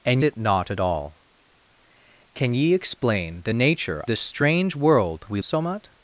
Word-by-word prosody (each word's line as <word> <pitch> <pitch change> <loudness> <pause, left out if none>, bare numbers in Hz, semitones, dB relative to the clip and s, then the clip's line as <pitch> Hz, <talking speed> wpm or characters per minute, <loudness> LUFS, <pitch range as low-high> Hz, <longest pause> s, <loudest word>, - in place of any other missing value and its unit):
And 125 +3 +2
it 150 - +1
not 100 -5 -1
at 100 -1 -5
all. 85 -5 -3 1.2
Can 125 -3 -1
ye 155 +8 +2
explain 100 - -1
the 110 - -2
nature 130 +8 0
this 115 -2 0
strange 170 +4 +3
world 140 - +2
we 100 -1 -4
Somat?" 170 - -3
120 Hz, 150 wpm, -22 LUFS, 95-155 Hz, 1.2 s, strange